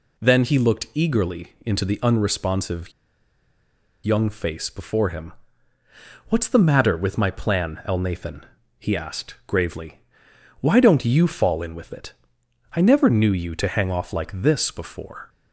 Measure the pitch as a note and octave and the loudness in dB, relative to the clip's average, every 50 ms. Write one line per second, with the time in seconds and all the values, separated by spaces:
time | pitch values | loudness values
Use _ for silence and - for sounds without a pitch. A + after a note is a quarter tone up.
0 | _ _ _ _ - B2 B2+ B2+ B2+ - D3+ C3+ A#2+ A#2 G#2+ - - - _ D3 | _ _ _ _ 2 4 4 4 4 2 2 2 4 2 0 0 -6 -8 _ -2
1 | E3 E3 C#3 A2 F#2 F2 F2+ E2+ E2+ - _ _ - A#2 G2+ F#2+ G2+ F#2 G#2 - | -2 0 0 0 0 -2 -4 -10 -12 -16 _ _ -4 -4 -2 -2 0 -2 -2 0
2 | - A#2+ A#2 A2 G#2 G2+ - - - F#2+ F#2+ F#2+ - - F2 E2+ E2 - _ _ | 2 2 2 2 0 -2 -2 -4 -4 -2 -2 -2 -4 -6 -8 -8 -8 -14 _ _
3 | _ _ _ _ _ _ _ _ _ _ _ _ _ _ _ _ _ _ _ _ | _ _ _ _ _ _ _ _ _ _ _ _ _ _ _ _ _ _ _ _
4 | _ G#2 G#2+ G#2+ A2 G#2+ - - - E2 D#2+ E2 - - _ - - - - A2 | _ 0 0 0 0 -2 -4 -4 -6 -6 -6 -6 -10 -10 _ -12 -10 -6 -2 -2
5 | G#2+ F2+ E2 E2 D#2+ E2+ - - - _ _ _ _ _ _ _ _ _ _ - | -2 -2 -4 -8 -12 -14 -18 -20 -20 _ _ _ _ _ _ _ _ _ _ -20
6 | - - - - _ - - A#3 - - - A#3+ F3+ D#3 C#3+ C#3 - A2 E2+ E2 | -20 -20 -20 -20 _ -2 -2 -2 0 2 4 4 4 6 4 4 4 2 0 0
7 | F2+ F#2 - - G#2 F#2+ - - - A2+ G2+ F#2 F2 D#2+ D#2 - - - F#2+ F#2 | -2 -4 0 0 -2 -2 -2 -4 -2 -2 0 0 -2 -4 -8 -10 -6 -4 -4 -2
8 | F#2 F2+ F2 - - E2 D#2 D#2 - - _ _ _ _ _ _ - A2 G2+ E2+ | -2 -4 -4 -6 -8 -12 -12 -12 -20 -20 _ _ _ _ _ _ -4 -4 -4 -4
9 | D#2+ D#2 - - - - - _ _ - - F#2+ F2+ E2+ - E2+ E2 D#2 - _ | -6 -10 -12 -14 -14 -14 -20 _ _ -2 0 0 0 0 -4 -10 -14 -14 -18 _
10 | _ _ _ _ _ _ _ _ _ - _ - - D3 F3+ B3 B3+ A3 E3 C3 | _ _ _ _ _ _ _ _ _ -20 _ -2 0 4 4 6 8 8 6 6
11 | - A#2 B2 D3+ F3 E3 - - G#2+ F#2 E2 E2 E2+ E2 E2 E2+ E2 - D#2+ - | 2 2 4 4 2 2 2 0 0 0 0 -2 -6 -8 -10 -12 -12 -12 -16 -16
12 | - - _ _ _ _ _ _ _ _ _ _ _ _ - E3+ F3+ G#3+ C4+ D4 | -16 -20 _ _ _ _ _ _ _ _ _ _ _ _ -2 2 4 4 6 6
13 | D4+ B3 B2 G#2+ A2 G#2+ G2 F2+ E2+ E2+ E2 - - F#2 - A2+ G2 F#2 F2+ F2+ | 4 4 4 4 4 2 2 0 -4 -6 -4 -4 -4 -2 0 -2 -2 -2 -2 -4
14 | E2+ - - E2+ D#2+ - - F#2 G2 C#3+ D#3 - - - - - E2 - - - | -4 -4 -6 -6 -6 -6 -8 0 0 0 0 0 -4 -8 -8 -10 -14 -12 -12 -14
15 | D#2+ - - - - _ _ _ _ _ | -14 -14 -16 -18 -18 _ _ _ _ _